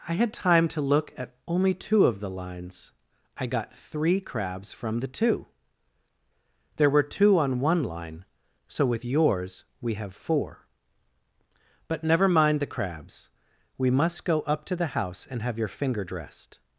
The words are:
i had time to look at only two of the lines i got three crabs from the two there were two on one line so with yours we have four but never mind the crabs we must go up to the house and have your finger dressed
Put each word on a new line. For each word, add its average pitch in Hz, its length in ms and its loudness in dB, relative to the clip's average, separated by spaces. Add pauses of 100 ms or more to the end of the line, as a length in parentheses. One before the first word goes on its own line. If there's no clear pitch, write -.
i 165 60 -4
had 208 200 0
time 170 360 4
to 160 120 -4
look 143 360 2
at 123 180 -10 (120)
only 185 280 2
two 202 320 4
of 101 120 0
the 101 100 -4
lines 90 640 -10 (460)
i 131 80 -4
got 117 300 -4
three 165 440 0
crabs 98 520 -6
from 113 280 -4
the 131 80 -4
two 190 400 -2 (1300)
there 147 120 4
were 143 140 4
two 196 340 4
on 135 220 0
one 156 240 0
line 85 420 -8 (420)
so - 180 0
with 120 200 -2
yours 120 600 0 (160)
we 117 140 -2
have 101 200 -8
four - 500 -4 (1200)
but 160 160 -4
never 165 240 4
mind 151 320 4
the 139 60 0
crabs 87 640 -8 (480)
we 131 120 2
must 147 360 2
go 156 160 2
up 151 240 -2
to 180 100 -2
the 165 180 -2
house 92 360 -4
and 123 120 -4
have 113 160 -2
your 110 120 -2
finger 120 340 -2
dressed - 560 -10 (180)